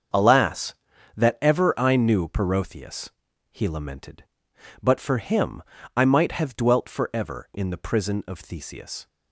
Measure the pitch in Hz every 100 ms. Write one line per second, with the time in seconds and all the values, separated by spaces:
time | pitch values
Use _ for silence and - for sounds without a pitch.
0 | _ 98 104 131 95 - - - _ _
1 | - - 117 - 151 156 180 - 131 131
2 | 113 104 82 113 92 95 95 - 62 -
3 | - _ _ _ _ - 101 78 73 67
4 | - - _ _ _ _ - - - 131
5 | - 127 - 220 87 52 - - - -
6 | 131 139 170 - 147 - 120 123 - -
7 | 131 113 85 62 - - 95 87 - 113
8 | 98 104 - 92 - 82 - 57 - -
9 | - _ _